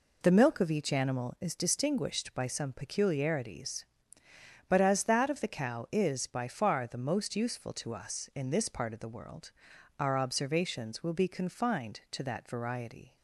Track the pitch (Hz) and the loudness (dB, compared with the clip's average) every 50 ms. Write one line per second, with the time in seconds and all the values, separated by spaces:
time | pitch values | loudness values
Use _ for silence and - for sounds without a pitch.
0 | _ _ _ _ - 180 180 202 254 311 302 - 202 160 160 151 - - 147 135 | _ _ _ _ 6 8 10 10 8 8 6 4 0 0 0 -2 0 0 0 2
1 | 131 135 131 127 123 123 - _ 196 165 - - 180 180 - - - 294 294 247 | 2 2 0 -2 -2 -6 -6 _ -6 -6 -4 -2 0 0 0 2 2 0 0 0
2 | 143 - - - - - _ 135 127 127 - - 151 135 123 - 139 - - - | -2 -2 -4 -6 -8 -6 _ -4 -4 -4 -2 -4 -4 -4 -6 -8 -10 -4 0 2
3 | 208 196 160 139 143 156 165 139 120 110 90 - - - - - - _ _ _ | 2 2 2 2 2 0 0 0 -2 -6 -10 -10 -10 -10 -10 -10 -12 _ _ _
4 | _ _ - - _ - - - - - - - _ _ 185 190 190 190 202 190 | _ _ -20 -20 _ -20 -20 -20 -20 -20 -20 -20 _ _ 4 6 6 6 4 4
5 | - - 226 233 262 285 294 - - 202 - - 143 120 120 117 120 _ - 214 | 4 4 4 4 4 0 0 -2 -4 -6 -4 -4 -4 -4 -4 -6 -8 _ 0 2
6 | 202 156 135 123 - - - 127 123 123 - - 214 202 160 135 123 117 - 120 | 2 2 0 -2 -6 -4 -4 -4 -4 -4 -2 2 2 4 4 2 0 -4 -6 -4
7 | 123 139 170 208 202 - - 202 226 240 - - - 113 113 - - 117 113 98 | 0 0 0 0 0 -2 -2 -2 -2 -2 -2 -6 -8 -8 -8 -6 -6 -6 -8 -8
8 | - - - - - - _ 147 131 127 143 214 226 - - - 120 113 113 107 | -8 -8 -8 -8 -8 -8 _ -6 -4 0 0 0 0 -2 -4 -4 -4 -4 -6 -8
9 | - 113 117 104 - - - - - - _ _ - - - - - - _ - | -10 -10 -10 -12 -12 -12 -14 -14 -16 -18 _ _ -20 -20 -20 -20 -20 -20 _ -2
10 | 143 135 135 135 131 127 - - 147 135 156 170 180 - - - 113 110 110 - | 0 0 2 2 0 0 -2 -4 -2 2 2 0 2 0 -4 -6 -6 -8 -8 -4
11 | - 165 165 165 190 180 - - 185 180 - - 240 247 226 151 117 110 - - | -4 -4 0 2 0 0 0 -4 -4 -4 -2 -2 0 0 0 -2 -4 -8 -12 -14
12 | - _ - - 139 131 113 - - - - 120 120 117 123 123 120 113 - - | -14 _ -10 -6 -4 -4 -4 -6 -6 -6 -6 -4 -2 -2 -4 -4 -6 -10 -12 -16
13 | - - _ _ | -20 -20 _ _